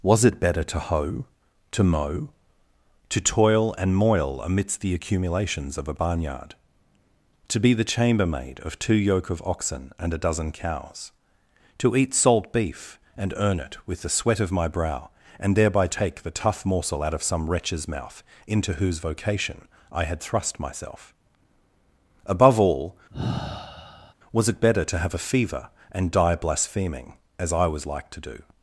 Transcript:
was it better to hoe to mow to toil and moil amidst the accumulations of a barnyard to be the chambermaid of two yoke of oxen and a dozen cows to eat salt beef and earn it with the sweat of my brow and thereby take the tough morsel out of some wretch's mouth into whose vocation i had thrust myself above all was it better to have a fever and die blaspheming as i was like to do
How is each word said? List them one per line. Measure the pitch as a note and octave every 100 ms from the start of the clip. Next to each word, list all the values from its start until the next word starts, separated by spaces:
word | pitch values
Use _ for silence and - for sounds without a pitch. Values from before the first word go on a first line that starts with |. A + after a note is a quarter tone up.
was | F#2+ A2
it | A#2+ -
better | F2+ E2+
to | D#2+ F2
hoe | - D#2+ D2+ - - _ _ _ _
to | -
mow | F#2+ D#2 D2 F2+ D3 _ _ _ _ _ _ _ _
to | A2
toil | - - A2 A2 A2
and | - F#2
moil | F#2+ A2 G2 C#2 C2+
amidst | E2 F#2+ G2 -
the | G2
accumulations | F2 - F#2+ F2+ F2 G2+ - C#2+ D2
of | D2
a |
barnyard | D2+ E2+ E2+ D#2 C2 C2 - _ _ _ _ _ _ _ _ -
to | A2+
be | B2
the | A2+ A2
chambermaid | - A#2+ A2 F2 C#2 C2 C2
of | D#2+ -
two | -
yoke | A2 G2+ F#2 -
of | E2+
oxen | F#2+ F2 - C2 C2 -
and | E2+
a | D#2+
dozen | E2+ D#2+ D#2
cows | - E2+ D2 - - - _ _ _ _ _ _ -
to | B2+
eat | B2 C3+
salt | - C3 A2+ -
beef | A#2 G2 - - - _
and | - G2+ -
earn | G2+ F2+
it | C2 -
with | - F2
the | E2+
sweat | - A#2 A2+
of | F#2+
my | F#2 E2
brow | F2 D#2+ C2+ - _ - -
and | G2
thereby | G2 G#2+ G2
take | F2+ - F#2+ -
the | E2+
tough | - A2 -
morsel | G2+ F#2 - D2
out | D2+
of | D#2+
some | - E2+ D#2+
wretch's | F2 - E2 D#2+
mouth | C#2+ B1 - _ - -
into | G#2+ F#2+ F2+
whose | F#2+ D#2+
vocation | D#2+ D2+ - G#2 - D#2 - _ _
i | -
had | D#2+ E2
thrust | - A2+ - -
myself | C2+ - - - - _ _ _ _ _ _ _ _ _ _ _
above | - F#2 C3 A2+
all | G2 C2+ D#2+ - _ - - - - - - - - - - _ _
was | A2+ A2+
it | -
better | A2+ G2+ -
to | F2
have | F2
a | E2+
fever | - C3 A2 C2+ - _ -
and | F#2+ F2+
die | F#2+ F2
blaspheming | E2+ E2 D2+ - G#2 F#2 C2+ B1 - _ -
as | F2
i | E2+ F2
was | D2+ C#2+
like | C#2+ -
to | -
do | D2 A1 - _